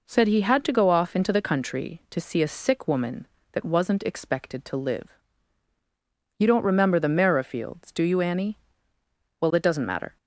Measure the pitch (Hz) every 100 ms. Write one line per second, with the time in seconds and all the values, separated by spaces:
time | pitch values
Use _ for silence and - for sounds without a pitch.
0 | _ - 214 214 196 277 285 240 190 170
1 | 180 185 190 202 - 143 123 131 - 165
2 | _ - - 175 151 - - 262 - 139
3 | 120 - - _ _ - 170 170 185 196
4 | - - - 131 - 127 - 135 135 117
5 | - _ _ _ _ _ _ _ _ _
6 | _ _ _ _ 214 233 202 190 196 170
7 | 151 160 190 147 131 123 110 - - -
8 | 170 185 175 180 202 - _ _ _ _
9 | _ _ _ _ 160 170 175 151 107 87
10 | - _